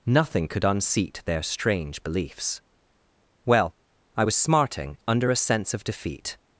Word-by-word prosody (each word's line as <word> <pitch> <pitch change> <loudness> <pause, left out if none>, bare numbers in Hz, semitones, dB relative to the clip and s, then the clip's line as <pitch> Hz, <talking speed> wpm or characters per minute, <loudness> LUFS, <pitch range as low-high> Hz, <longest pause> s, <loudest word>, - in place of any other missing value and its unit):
Nothing 125 - +3
could 75 - -2
unseat 100 0 +1
their 80 -2 -2
strange 85 -11 -1
beliefs. 80 -2 -4 0.8
Well, - - +4 0.4
I 110 - +4
was 110 -1 +3
smarting 135 - +2
under 120 +2 +3
a 125 - +3
sense 110 -4 +2
of - - -6
defeat. - - -6
100 Hz, 135 wpm, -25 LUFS, 80-120 Hz, 0.8 s, Well